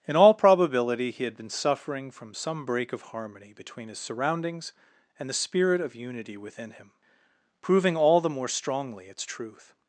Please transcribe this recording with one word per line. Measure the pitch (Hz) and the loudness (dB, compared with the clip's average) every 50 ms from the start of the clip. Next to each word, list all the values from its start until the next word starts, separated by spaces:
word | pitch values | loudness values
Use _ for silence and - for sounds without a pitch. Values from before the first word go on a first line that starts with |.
| _ | _
In | - 147 | -2 4
all | 160 196 214 214 | 8 8 8 8
probability | - - 196 190 180 180 156 127 123 120 120 120 117 127 123 | 8 6 6 8 6 4 2 2 0 0 0 -2 -2 -4 -6
he | 113 - 131 | -4 -6 -8
had | 117 107 | -8 -8
been | 110 113 107 | -10 -14 -12
suffering | - - - 151 139 - - - 143 135 135 131 | -10 -4 -2 -2 -2 -2 -4 -10 -10 -10 -10 -14
from | - - 123 110 | -16 -18 -20 -18
some | 104 - - 160 160 156 143 | -14 -10 -8 -8 -8 -8 -6
break | 131 123 120 120 - | -4 -4 -4 -4 -6
of | - 113 | -10 -12
harmony | - - - 113 113 107 101 98 101 104 104 | -12 -12 -12 -12 -12 -12 -14 -18 -20 -20 -20
between | - 98 - - 123 117 110 | -20 -20 -16 -16 -14 -16 -14
his | 104 - | -14 -14
surroundings | - - 117 113 131 151 165 165 165 170 170 170 160 - _ _ _ _ _ _ _ _ _ | -12 -10 -6 -4 -2 -2 -2 -2 -6 -8 -8 -10 -14 -16 _ _ _ _ _ _ _ _ _
and | _ 139 | _ -4
the | 131 127 | -2 -2
spirit | - - - - 185 185 185 180 180 | -2 -4 -2 2 2 4 4 4 2
of | 165 127 113 | 0 -4 -8
unity | 117 120 123 123 117 107 113 104 | -10 -12 -10 -10 -10 -10 -10 -12
within | 101 104 107 - - 117 110 | -12 -14 -14 -12 -12 -14 -14
him, | 107 - 101 101 _ _ _ _ _ _ _ _ _ _ _ _ _ _ | -14 -20 -20 -20 _ _ _ _ _ _ _ _ _ _ _ _ _ _
proving | - - 185 190 180 190 165 | 0 2 2 4 4 2 2
all | 160 151 151 165 175 | 6 6 6 6 6
the | 165 165 | 4 0
more | 147 135 127 | -2 -2 -6
strongly | 123 - - - 151 131 139 139 131 110 95 92 | -4 -6 -6 -4 -4 -4 -4 -6 -8 -12 -14 -16
its | 95 98 - - | -18 -14 -14 -12
truth. | - - - 120 110 107 - - _ _ _ _ | -12 -10 -10 -12 -12 -12 -20 -20 _ _ _ _